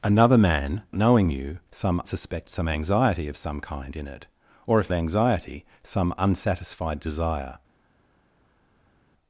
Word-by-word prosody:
"Another 115 +5 +7
man, 85 -3 +3
knowing 110 -1 +5
you, 70 +3 -6
some 90 -2 -1
suspect - - -6
some 80 - -2
anxiety 75 -1 +1
of 75 - -9
some 75 -3 -5
kind 70 0 -10
in 75 -2 -9
it... 70 - -15 0.4
or 110 -1 +5
if 95 -3 -1
anxiety, 95 +5 0 0.2
some 90 -2 -1
unsatisfied 80 -5 -1
desire 80 -4 -5
85 Hz, 125 wpm, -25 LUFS, 75-100 Hz, 0.4 s, Another